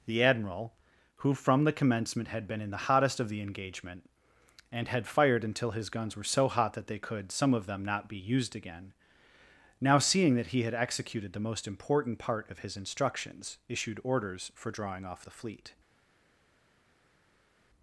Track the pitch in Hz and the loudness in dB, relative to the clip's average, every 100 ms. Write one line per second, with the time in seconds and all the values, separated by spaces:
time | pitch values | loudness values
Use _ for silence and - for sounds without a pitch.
0 | - 113 127 123 104 90 113 _ _ _ | -2 4 6 4 0 -6 -8 _ _ _
1 | _ _ 143 139 - 131 151 151 139 113 | _ _ 0 2 4 6 4 4 2 2
2 | 113 117 110 113 98 110 104 98 - 135 | 0 -4 -4 -6 -6 -6 -6 -6 4 4
3 | 135 - 113 104 101 98 95 87 90 90 | 4 0 -4 -4 -6 -8 -10 -10 -12 -14
4 | _ _ _ _ _ - _ 117 117 123 | _ _ _ _ _ -20 _ -6 -2 -2
5 | 110 - 147 120 110 101 120 107 104 117 | 0 4 6 4 0 -4 -4 -4 -6 -6
6 | 113 104 98 - 135 120 107 - 98 104 | -6 -6 0 2 4 4 0 -2 -8 -8
7 | - 110 95 - 139 120 95 98 101 104 | -6 -6 -6 0 4 4 0 -6 -2 -4
8 | - 101 95 131 117 110 92 85 95 _ | -4 -10 0 0 0 -6 -12 -12 -14 _
9 | _ _ _ _ - _ _ _ 135 143 | _ _ _ _ -20 _ _ _ 6 6
10 | - 190 175 120 113 127 113 117 120 - | 6 6 6 4 2 0 0 0 -2 -2
11 | - 113 98 104 110 110 107 98 - 143 | -6 -6 -6 -4 -4 -4 -8 -10 2 2
12 | 123 107 - 110 - - 104 101 95 - | 2 -4 -2 -4 -6 -12 -10 -10 -10 -2
13 | 135 - - - - - - 117 - 107 | -2 -2 -10 -12 -14 -14 -8 -6 -4 -6
14 | 127 131 101 92 - - 117 104 101 92 | -2 -2 -2 -8 -12 -10 -10 -6 -8 -8
15 | 95 87 - - 113 101 - _ _ _ | -10 -12 -14 -12 -12 -12 -18 _ _ _
16 | _ _ _ _ _ _ _ _ _ _ | _ _ _ _ _ _ _ _ _ _
17 | _ _ _ _ _ _ _ _ | _ _ _ _ _ _ _ _